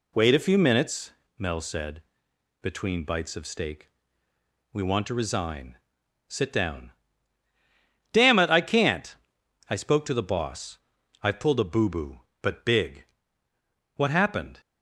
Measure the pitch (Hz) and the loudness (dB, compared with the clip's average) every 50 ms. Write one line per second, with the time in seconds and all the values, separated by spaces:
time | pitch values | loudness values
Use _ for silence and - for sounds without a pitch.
0 | _ _ _ 107 110 120 127 156 - - 190 202 180 135 113 117 160 - - - | _ _ _ 4 6 6 6 4 4 2 4 4 6 6 4 4 2 0 -6 -12
1 | - - _ _ _ _ _ _ 98 90 85 82 80 - - 82 76 76 76 80 | -12 -16 _ _ _ _ _ _ -4 -4 -4 -4 -6 -6 -8 -8 -8 -8 -10 -14
2 | _ _ _ _ _ _ _ _ _ _ _ _ - 95 - - - 98 90 87 | _ _ _ _ _ _ _ _ _ _ _ _ -10 -10 -8 -6 -6 -4 -4 -4
3 | 76 80 85 82 80 - - 85 78 - - - 85 76 76 _ _ _ _ _ | -4 -4 -6 -6 -6 -8 -12 -12 -12 -12 -10 -8 -8 -8 -10 _ _ _ _ _
4 | _ _ _ _ _ _ _ _ _ _ _ _ _ _ - 107 95 92 95 104 | _ _ _ _ _ _ _ _ _ _ _ _ _ _ -6 -4 -2 0 0 0
5 | 101 - 123 120 117 101 120 101 87 82 78 71 65 62 60 _ _ _ _ _ | 0 -2 -4 -4 -4 -2 -4 -4 -4 -4 -8 -10 -12 -16 -20 _ _ _ _ _
6 | _ _ _ _ _ _ - - 139 - - 113 92 82 73 67 64 62 _ _ | _ _ _ _ _ _ -6 -6 -6 -2 -2 -2 -2 -2 -4 -10 -16 -20 _ _
7 | _ _ _ _ _ _ _ _ _ _ _ _ _ _ _ _ _ _ _ _ | _ _ _ _ _ _ _ _ _ _ _ _ _ _ _ _ _ _ _ _
8 | _ _ - 214 247 262 247 196 175 156 165 170 165 - - 233 214 143 95 80 | _ _ 2 4 6 6 6 6 4 4 4 2 2 2 2 4 4 4 2 -2
9 | - - - _ _ _ _ _ _ _ _ _ _ _ 110 98 - - 151 151 | -6 -16 -20 _ _ _ _ _ _ _ _ _ _ _ -6 -6 0 0 0 0
10 | 151 - 139 120 98 87 101 87 78 69 69 - - - - _ _ _ _ _ | 2 0 -4 -4 -2 -2 -2 -2 -2 -6 -8 -14 -16 -16 -18 _ _ _ _ _
11 | _ _ _ _ - 104 101 - - 151 143 123 107 87 - 113 110 104 87 85 | _ _ _ _ -2 -2 -2 0 0 0 0 0 -2 0 0 0 0 0 -2 -6
12 | 76 67 67 - _ _ _ _ - 101 90 - _ 117 120 110 87 71 69 - | -8 -8 -14 -20 _ _ _ _ -4 -4 -4 -2 _ 2 2 2 0 -2 -8 -20
13 | _ _ _ _ _ _ _ _ _ _ _ _ _ _ _ _ _ _ _ - | _ _ _ _ _ _ _ _ _ _ _ _ _ _ _ _ _ _ _ -4
14 | 143 135 147 175 196 202 - 101 73 65 65 - _ _ _ _ | -2 0 2 0 0 0 -2 -8 -8 -8 -18 -20 _ _ _ _